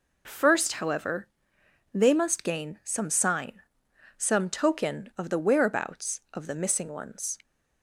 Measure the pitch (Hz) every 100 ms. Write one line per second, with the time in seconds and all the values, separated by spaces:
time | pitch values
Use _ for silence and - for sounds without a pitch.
0 | _ _ - - 285 320 - - 160 151
1 | - 175 - _ _ _ _ _ _ 190
2 | 226 302 339 - - 160 151 185 - -
3 | 175 - 185 170 - - _ _ _ _
4 | - _ - 214 185 - 311 311 165 147
5 | 190 - 170 170 165 294 247 104 - -
6 | - - _ - 156 151 185 - 160 147
7 | - - - - _ _ _ _